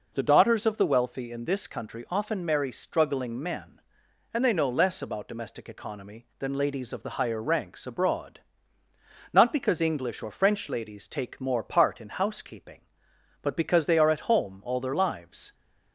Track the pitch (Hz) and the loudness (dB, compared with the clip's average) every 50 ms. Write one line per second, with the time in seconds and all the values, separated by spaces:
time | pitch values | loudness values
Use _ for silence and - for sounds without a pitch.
0 | _ _ _ 139 123 131 147 160 190 233 233 214 - 226 214 - 202 156 139 127 | _ _ _ -2 4 6 6 8 8 6 4 2 2 0 2 2 0 2 4 2
1 | 123 123 - 135 123 117 117 117 120 123 185 202 - - - 131 110 107 - 117 | 2 0 -4 -10 -8 -8 -8 -8 -2 -2 -2 -2 -2 -4 -6 -8 -8 -8 -10 -12
2 | 123 _ 175 202 208 - 220 190 175 170 156 147 143 131 - - - - - 165 | -8 _ -4 -4 -2 -2 -4 -4 -2 0 0 0 0 -2 -2 -4 -4 0 2 2
3 | 156 143 139 131 127 120 117 123 151 180 160 98 82 87 - _ _ _ _ _ | 2 2 2 -4 -2 -4 -6 -6 -6 -6 -6 -8 -10 -14 -20 _ _ _ _ _
4 | _ _ _ _ _ _ - 233 254 247 208 170 147 131 123 139 180 190 - - | _ _ _ _ _ _ -4 0 2 2 2 2 0 2 4 4 4 4 4 0
5 | 139 110 110 107 104 - 120 117 117 - - - - - 107 - - 113 104 101 | -2 -2 -6 -8 -8 -8 -8 -8 -8 -8 -10 -12 -12 -12 -14 -10 -10 -10 -10 -10
6 | 98 101 104 117 _ _ _ _ 139 135 139 139 143 147 139 135 127 113 - 113 | -12 -14 -16 -18 _ _ _ _ -4 -2 0 0 0 0 0 -2 -4 -4 -6 -6
7 | - 110 - - 131 120 113 110 113 135 165 151 104 90 - - - 131 117 - | -6 -8 -2 -2 0 0 0 -2 0 0 0 0 -2 -4 -8 -8 -8 -6 -2 0
8 | 185 175 127 90 73 71 _ - _ _ _ _ _ _ _ _ _ _ _ _ | 0 2 0 0 -4 -12 _ -20 _ _ _ _ _ _ _ _ _ _ _ _
9 | _ _ - - - - - 175 226 240 - 277 - 220 180 - 165 160 160 139 | _ _ -20 -20 -20 2 6 6 6 6 4 0 2 2 2 2 2 0 0 -2
10 | 131 120 110 - 117 110 - - 190 208 208 - - - 135 120 110 104 104 101 | -4 -4 -6 -6 -8 -8 -2 2 2 2 2 0 -4 -4 -4 -4 -4 -6 -10 -10
11 | - - - 151 127 - - - 131 131 127 117 107 _ - 175 156 110 - - | -10 -6 -4 -4 -4 -6 -8 -8 -4 -2 -2 -2 -2 _ 4 4 4 4 2 -8
12 | 113 104 - - 190 214 208 - - - 117 98 _ - - - _ _ _ _ | -14 -12 -4 -2 -2 0 0 -4 -4 -6 -14 -14 _ -18 -20 -20 _ _ _ _
13 | _ _ _ _ _ _ _ _ - 147 139 - 156 - 185 170 156 - 170 160 | _ _ _ _ _ _ _ _ -4 -4 -2 -2 0 4 4 2 4 4 4 6
14 | 156 156 156 143 - - 233 185 110 95 95 95 - 120 127 127 120 127 139 170 | 6 4 4 0 2 2 2 2 2 -2 -10 -12 -6 -4 -2 -2 -2 -2 0 0
15 | 190 170 104 87 87 85 - - - - _ _ _ _ _ _ _ _ | 0 0 -2 -6 -12 _ -8 -8 -8 -8 _ _ _ _ _ _ _ _